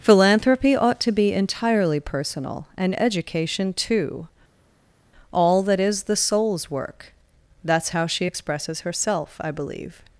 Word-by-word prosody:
Philanthropy 220 +7 +6
ought 240 -1 +2
to 235 - +2
be 210 -2 +2
entirely 195 -5 +1
personal, 145 +1 -6
and 185 +1 -2
education 185 -3 -1
too, 195 -4 -2 1.0
all 180 +2 +4
that 195 -1 +1
is 200 +1 +1
the 210 +1 -2
soul's 210 -4 +1
work... 135 -2 -9 0.5
that's 165 0 +1
how 165 -1 -1
she 170 +2 -1
expresses 160 -3 -5
herself, 175 -1 -3
I 155 - -5
believe. 145 -1 -10
190 Hz, 130 wpm, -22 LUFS, 165-210 Hz, 1.0 s, Philanthropy